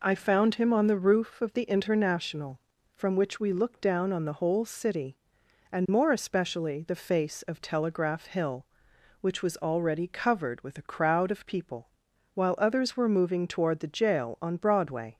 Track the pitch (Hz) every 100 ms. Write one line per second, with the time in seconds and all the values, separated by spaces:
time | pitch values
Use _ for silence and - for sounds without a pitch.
0 | 190 190 - 196 220 214 233 226 214 208
1 | 185 220 226 - 226 247 233 196 196 214
2 | 196 175 - 151 143 131 _ _ _ _
3 | 196 190 196 - 208 180 240 _ 202 175
4 | 190 180 151 147 175 196 226 - 226 175
5 | 135 - _ _ _ _ _ 185 180 214
6 | 311 240 - 190 175 175 160 143 165 180
7 | - 175 151 - - 160 - 156 160 160
8 | 156 160 - 185 151 127 - _ _ _
9 | _ _ 190 - 180 - 160 170 165 151
10 | 180 - 240 220 139 120 131 143 - -
11 | 160 165 185 202 - 185 - 120 - _
12 | _ _ _ - 185 175 214 262 254 -
13 | 233 196 175 180 175 - 165 160 156 -
14 | 220 160 117 - 170 170 214 202 151 127
15 | 113